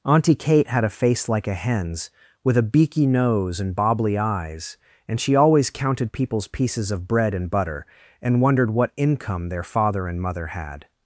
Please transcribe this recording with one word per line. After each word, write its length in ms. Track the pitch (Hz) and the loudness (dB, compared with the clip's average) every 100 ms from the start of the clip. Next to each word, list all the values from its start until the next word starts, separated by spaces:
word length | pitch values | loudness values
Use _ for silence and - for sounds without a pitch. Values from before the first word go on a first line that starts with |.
Auntie 300 | 135 151 160 | 4 4 4
Kate 320 | 143 151 151 | 2 4 2
had 180 | 139 127 | 4 0
a 60 | 110 | -2
face 400 | - 123 120 - | 0 0 0 0
like 180 | 110 104 | -2 -2
a 60 | |
hen's, 560 | 92 113 113 85 82 - _ _ _ | -4 -2 -2 -4 -8 -12 _ _ _
with 140 | 131 120 | 0 2
a 60 | |
beaky 420 | 110 147 160 156 | 2 2 2 2
nose 540 | 139 127 123 110 92 87 | 2 2 2 2 0 -2
and 160 | 98 | -4
bobbly 420 | 90 107 113 110 101 | -2 -2 0 0 0
eyes, 600 | 110 98 80 80 - - _ _ - | -2 -4 -6 -10 -14 -18 _ _ -8
and 140 | 113 | -4
she 140 | - | 2
always 340 | 135 151 156 127 | 4 6 6 2
counted 420 | - 135 131 117 | -2 -4 -2 -4
people's 360 | - 131 110 - | -4 -4 -4 -6
pieces 420 | - 127 - 101 | -4 -2 -2 -4
of 180 | 98 90 | -4 -2
bread 280 | 117 110 | 0 0
and 160 | 95 87 | -2 -2
butter, 340 | 101 85 73 - _ _ _ | -2 -2 -6 -12 _ _ _
and 220 | 123 123 | 0 2
wondered 300 | 131 131 117 | 4 4 2
what 180 | 110 123 - | 2 -2 0
income 520 | 143 143 - 90 87 | 0 0 -4 -6 -4
their 140 | 87 | -6
father 440 | 85 113 107 98 90 | -4 0 0 0 -4
and 120 | 87 | -4
mother 280 | 90 87 80 | -4 -6 -8
had. 400 | 87 78 73 - _ | -8 -10 -14 -18 _